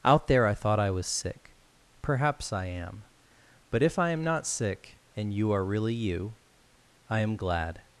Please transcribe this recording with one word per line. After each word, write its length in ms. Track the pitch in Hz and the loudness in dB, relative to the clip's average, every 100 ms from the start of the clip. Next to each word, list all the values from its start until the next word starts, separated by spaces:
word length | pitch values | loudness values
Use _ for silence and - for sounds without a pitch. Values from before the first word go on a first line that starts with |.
Out 240 | 127 147 - | 6 4 6
there 200 | 131 110 | 4 4
I 80 | |
thought 240 | 104 107 107 | 2 2 2
I 100 | 101 | 2
was 160 | 92 | 0
sick. 460 | 90 - 87 - - - _ _ _ - | -2 -4 -6 -10 -18 -20 _ _ _ -8
Perhaps 500 | - 135 147 - - | -2 0 0 -2 -6
I 140 | 101 | -4
am. 380 | 92 90 87 98 - _ _ _ - - _ | -4 -6 -8 -12 -18 _ _ _ -20 -20 _
But 140 | 117 | 2
if 160 | 160 - | 2 2
I 100 | 170 | -2
am 140 | 160 | 0
not 240 | 160 160 - | -2 -2 -4
sick, 500 | - 107 92 - - _ | -4 -2 -4 -10 -20 _
and 160 | - 104 | -8 -4
you 200 | 101 107 | 0 2
are 120 | 101 | 2
really 300 | 95 104 110 | 0 0 -2
you, 400 | 117 107 87 101 110 _ _ _ _ _ _ - | -2 -2 -2 -6 -10 _ _ _ _ _ _ -4
I 120 | 110 | -2
am 160 | 107 | 0
glad. 460 | 107 92 85 82 85 - _ | -2 -2 -2 -2 -8 -18 _